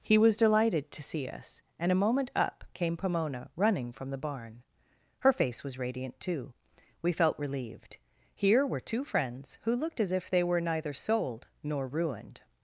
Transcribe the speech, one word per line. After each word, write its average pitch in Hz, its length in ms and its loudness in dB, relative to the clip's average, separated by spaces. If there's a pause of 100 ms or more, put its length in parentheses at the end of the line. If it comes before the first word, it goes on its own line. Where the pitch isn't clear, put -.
He 214 160 6
was 214 200 6
delighted 214 560 4
to - 120 -8
see 143 240 -2
us, - 340 -12 (160)
and 175 140 0
a 185 40 4
moment 240 380 2
up - 300 0 (100)
came 170 220 -2
Pomona, 160 600 -2
running 165 360 0
from 135 180 -8
the 135 80 -4
barn. 120 440 -8 (580)
Her 254 120 6
face 127 320 -2
was 131 140 -6
radiant, 127 420 -6
too. 131 340 -6 (480)
We 170 100 0
felt 160 260 2
relieved. 135 600 -6 (360)
Here 233 320 4
were 165 140 -2
two 240 240 -4
friends 135 600 -4
who 233 120 0
looked 302 240 -4
as 185 120 0
if 185 180 -2
they 175 140 2
were 175 180 2
neither 160 320 -2
sold 160 540 -2 (140)
nor 147 260 -2
ruined. 131 520 -4 (240)